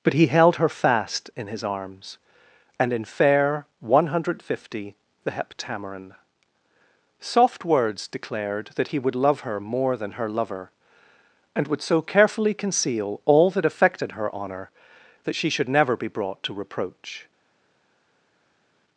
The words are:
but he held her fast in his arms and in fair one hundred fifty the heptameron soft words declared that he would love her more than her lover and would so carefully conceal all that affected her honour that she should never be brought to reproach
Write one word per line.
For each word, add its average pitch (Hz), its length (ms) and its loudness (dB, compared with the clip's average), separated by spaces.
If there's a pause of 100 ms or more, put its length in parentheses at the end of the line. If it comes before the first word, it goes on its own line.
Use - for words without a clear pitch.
but 143 100 2
he 151 140 4
held 165 280 4
her 156 140 0
fast - 680 -2
in 107 120 -10
his 107 160 -10
arms 98 540 -8 (600)
and 120 140 0
in 110 120 -4
fair 143 640 0 (140)
one 139 260 4
hundred 165 340 -4
fifty 107 540 -10 (300)
the 135 60 -4
heptameron 98 840 -12 (1040)
soft - 460 0
words 123 420 0
declared 104 680 -8
that 127 120 -4
he 151 100 -4
would 123 180 -2
love 139 240 0
her 107 180 -6
more 123 380 -4
than 101 160 -10
her 110 160 -6
lover 104 420 -6 (840)
and 143 140 6
would 147 160 0
so 165 180 4
carefully 208 520 4
conceal 120 720 -2
all 156 260 8
that 180 140 -2
affected 147 480 0
her 104 200 -6
honour 95 380 -10 (520)
that 160 120 -6
she - 140 -4
should 135 220 -2
never 131 260 2
be 113 120 -8
brought 98 360 -8
to - 80 -10
reproach - 720 -10 (1700)